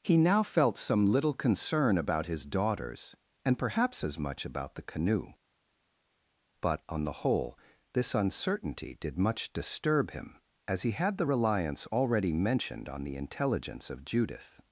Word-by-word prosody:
He 170 -4 +5
now 180 +6 +7
felt 155 - +3
some 105 -1 +3
little 140 +8 +4
concern 125 - +2
about 80 0 0
his 80 -4 -4
daughters, 95 - -2 0.3
and 130 -2 +3
perhaps 250 +3 0
as 75 +1 -3
much 70 -2 -4
about - - -7
the - - -9
canoe; 95 +6 -1 1.3
but, - - 0
on 75 -1 -3
the 75 - -2
whole, - - 0 0.4
this 125 0 +1
uncertainty 100 -2 -1
did - - -6
much 110 +4 +1
disturb 155 -2 +1
him, - - -12 0.3
as 95 -1 0
he 120 - +1
had 190 - 0
the - - +1
reliance 110 - +1
already 110 -6 +2
mentioned 105 +10 0
on 70 +1 -7
the 70 -1 -6
intelligence 70 0 -3
of 65 - -10
Judith. 115 +4 -2
105 Hz, 155 wpm, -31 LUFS, 80-135 Hz, 1.3 s, now